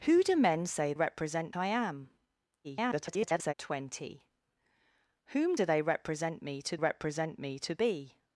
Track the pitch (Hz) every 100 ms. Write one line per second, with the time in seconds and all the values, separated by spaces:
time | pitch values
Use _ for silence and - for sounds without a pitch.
0 | - 339 381 359 208 160 175 - 147 147
1 | 160 - 156 165 165 175 190 226 220 143
2 | 135 _ _ _ _ _ 143 139 247 185
3 | - 190 220 165 - 147 - 143 135 -
4 | 135 - _ _ _ _ _ _ _ _
5 | _ _ _ 277 339 359 175 156 156 156
6 | - 151 165 160 139 139 - 165 156 -
7 | 156 151 160 - 139 135 - 165 233 170
8 | 135 _ _